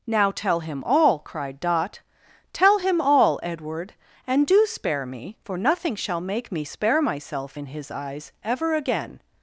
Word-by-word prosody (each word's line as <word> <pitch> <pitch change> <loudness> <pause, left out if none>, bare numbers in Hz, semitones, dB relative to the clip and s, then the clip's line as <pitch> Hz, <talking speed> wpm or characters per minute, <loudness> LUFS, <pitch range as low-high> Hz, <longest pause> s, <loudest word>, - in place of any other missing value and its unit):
"Now 210 -3 +3
tell 190 -4 -1
him 150 -4 -7
all!" 285 - +5
cried 140 -2 -8
Dot. 175 +2 -1 0.5
"Tell 395 +2 +6
him 370 -2 +1
all, 285 -2 +5
Edward; 165 +2 -6 0.3
and 275 +3 +2
do 410 +3 +7
spare 150 - -3
me, 130 - -10
for 190 -4 -6
nothing 315 - +1
shall 180 -4 -3
make 200 +7 -5
me 160 -5 -3
spare 220 - +1
myself 140 - -4
in 145 - -7
his 145 +1 -10
eyes, 140 +1 -8
ever 315 +8 0
again." 305 -2 -2
195 Hz, 165 wpm, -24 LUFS, -, 0.5 s, do